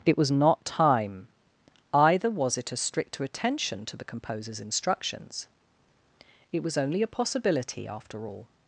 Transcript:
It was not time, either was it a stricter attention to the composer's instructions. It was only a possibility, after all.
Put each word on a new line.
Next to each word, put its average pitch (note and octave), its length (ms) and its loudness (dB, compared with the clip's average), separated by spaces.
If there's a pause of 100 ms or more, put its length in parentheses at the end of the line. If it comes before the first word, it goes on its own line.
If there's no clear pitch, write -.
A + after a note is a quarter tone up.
It D#3+ 120 6
was C#3 140 4
not C#3+ 340 4
time, A2 640 2 (640)
either E3 360 6
was C#3+ 280 0
it - 140 -8
a B2+ 40 -6
stricter - 480 -4
attention C3+ 640 -4
to - 100 -10
the A#2+ 80 -12
composer's A2 560 -8
instructions. - 880 -4 (1040)
It E3 100 -2
was D#3 140 -4
only D3 260 0
a A3 60 0
possibility, D#3+ 800 -2
after G#2+ 380 -10
all. G#2 240 -12 (180)